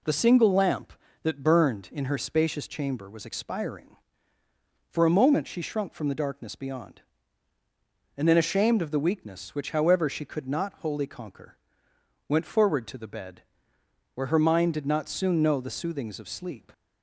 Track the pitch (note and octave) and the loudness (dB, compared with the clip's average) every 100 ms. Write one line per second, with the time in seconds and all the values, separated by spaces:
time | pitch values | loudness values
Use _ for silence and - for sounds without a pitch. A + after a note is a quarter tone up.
0 | - D3 A#3 B3 A3 F#3+ F#3+ A#2+ - - | -4 2 4 6 6 4 2 0 -6 -20
1 | _ _ D#3+ C#3+ D3 E3+ D3+ G#2 - D3+ | _ _ -4 0 4 6 4 0 -8 -6
2 | C3+ C#3+ - D#3+ D#3+ - - - C#3 B2 | -4 -4 0 0 0 -2 -8 -6 -4 -4
3 | G2 G#2+ A#2+ - - F#3+ F#3+ G2 - - | -8 -14 -12 -12 -8 -6 -6 -8 -16 -20
4 | _ _ _ _ _ _ _ _ _ - | _ _ _ _ _ _ _ _ _ 2
5 | E3 F3 C4+ B3 C#3+ - D#3+ A3 G3 - | 4 6 6 4 0 -8 -6 -6 -6 -4
6 | D3 C3+ C#3+ C3+ A2 - C3+ C3 G2 - | -4 -2 -4 -6 -12 -10 -8 -8 -12 -20
7 | _ _ _ _ _ _ _ _ _ _ | _ _ _ _ _ _ _ _ _ _
8 | _ - D#3+ E3 D#3+ G3 A3 A3+ D3+ D3 | _ -2 4 4 2 2 2 2 0 0
9 | D#3 G#3 G#2 F#2+ - D3 - D#3 D#3+ F3+ | 0 -2 -10 -14 -8 -8 -4 0 4 4
10 | D3+ - D3 - C3 D3 G3 _ D#3 D3 | 2 -4 -8 -8 -4 -4 -4 _ -6 -4
11 | C#3 - G#2+ - F#2 _ _ _ _ _ | -6 -6 -14 -14 -20 _ _ _ _ _
12 | _ _ _ D3+ D#3+ - G#3 D3 A2+ B2 | _ _ _ -2 0 2 2 2 -4 -12
13 | G#2+ G#2+ F#2+ F2 _ _ _ _ _ _ | -10 -10 -12 -16 _ _ _ _ _ _
14 | _ - C3 D#3 D#3+ E3 E3+ D3+ C#3 D3+ | _ -8 0 4 4 4 2 0 -2 -2
15 | D3+ - F#3+ E3+ D#3 C#3+ B2 - E3+ D3 | -2 -4 0 2 2 2 -4 -6 -6 -4
16 | A2+ G2+ G#2 - F3+ C3+ _ _ _ _ | -6 -8 -12 -10 -10 -10 _ _ _ _